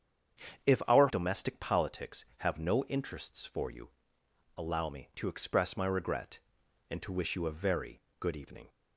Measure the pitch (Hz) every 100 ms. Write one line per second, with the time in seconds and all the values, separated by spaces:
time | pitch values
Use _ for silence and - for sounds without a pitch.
0 | _ _ _ _ - - - 131 - 123
1 | 143 95 90 98 - - - 95 78 -
2 | - - - - 87 80 80 113 - 139
3 | 139 82 - - - - 65 58 58 _
4 | _ _ _ _ _ - 82 82 80 69
5 | - - 92 - - 104 90 - 95 95
6 | 85 67 50 - _ _ _ _ _ 80
7 | - 92 87 92 82 80 98 85 60 60
8 | _ _ 87 76 67 58 57 _ _